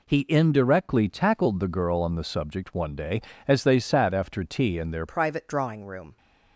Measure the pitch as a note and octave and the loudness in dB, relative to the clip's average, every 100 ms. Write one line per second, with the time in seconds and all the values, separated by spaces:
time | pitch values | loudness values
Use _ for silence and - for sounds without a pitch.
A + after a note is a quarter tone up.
0 | _ C#3+ - D#3 D#3+ C#3+ B2 D#3+ - B2+ | _ 0 2 4 4 4 4 2 4 2
1 | G#2 - G3 A3 A#2+ F#2+ F#2+ F2+ F2 F2 | 2 0 0 2 0 0 -2 -2 0 0
2 | E2+ E2+ D#2 F2 D2+ F#2+ F2+ F2+ E2 C#2+ | 0 -2 -4 -6 -6 -8 -8 -6 -6 -6
3 | D2+ G#2+ - - - C#3 C#3+ B2+ - D3 | -4 -6 -6 -12 0 2 4 2 2 2
4 | G#2 F#2+ F#2 - F2 - B2 E2+ E2 D#2+ | 2 0 -4 -6 -6 -2 -2 0 -4 -6
5 | E2 - D#3 D#3 - D3 B2+ G#2+ G2 F#2 | -6 -4 -4 -4 -6 -6 -6 -8 -14 -14
6 | D#2+ _ _ _ _ | -16 _ _ _ _